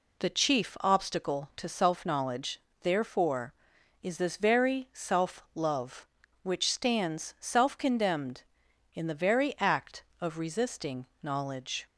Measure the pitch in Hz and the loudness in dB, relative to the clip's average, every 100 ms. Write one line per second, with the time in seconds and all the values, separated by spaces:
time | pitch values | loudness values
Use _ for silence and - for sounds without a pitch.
0 | _ _ 180 - - 269 175 - 214 190 | _ _ -4 0 4 4 2 -2 4 4
1 | - 175 - 143 143 - 170 - 180 175 | 2 -4 -2 -4 -6 -10 -10 2 2 2
2 | 190 143 131 123 139 - _ _ 175 190 | -2 -2 0 -4 -6 -10 _ _ 0 0
3 | 220 - 170 131 120 _ _ _ _ _ | 0 2 2 2 -4 _ _ _ _ _
4 | 180 160 175 - 208 240 254 262 254 - | -8 -2 -2 2 4 4 4 0 -6 -14
5 | - 180 180 - _ 156 160 143 123 - | 0 2 2 -4 _ -2 0 0 -4 -12
6 | - _ _ _ 185 180 - - 254 226 | -20 _ _ _ -6 -2 -2 0 0 0
7 | 175 156 - - - 240 269 - 285 240 | 0 -4 -8 -12 0 4 4 2 0 2
8 | 202 156 135 127 _ _ _ _ _ - | 2 0 -4 -10 _ _ _ _ _ -6
9 | 165 151 180 240 285 - 196 147 - - | -4 0 2 2 0 0 2 2 -2 -20
10 | _ _ 175 160 165 160 240 - 151 127 | _ _ -6 -4 -6 -2 -4 -4 -8 -8
11 | 127 _ 151 139 139 131 131 - - | -12 _ -4 -4 -4 -8 -8 -10 -10